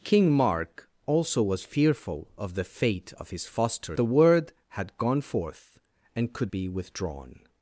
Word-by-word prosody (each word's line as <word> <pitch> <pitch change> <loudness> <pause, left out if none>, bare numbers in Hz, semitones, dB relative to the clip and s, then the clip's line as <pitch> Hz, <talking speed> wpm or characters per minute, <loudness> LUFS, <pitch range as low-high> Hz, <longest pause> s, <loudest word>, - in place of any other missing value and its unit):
King 205 -6 +6
Mark 85 - +1 0.2
also 155 -4 +2
was 95 -2 -2
fearful 150 +3 0
of 100 -4 -8
the 95 - -2
fate 95 0 -2
of - - -14
his - - -7
foster 115 0 -2
the 120 - +3
word 165 +6 +6 0.2
had 100 0 -8
gone 125 +4 +1
forth - - -7 0.4
and 120 +1 -2
could 100 - -4
be 95 -1 -5
withdrawn. 90 -7 -8
115 Hz, 160 wpm, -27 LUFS, 95-145 Hz, 0.4 s, King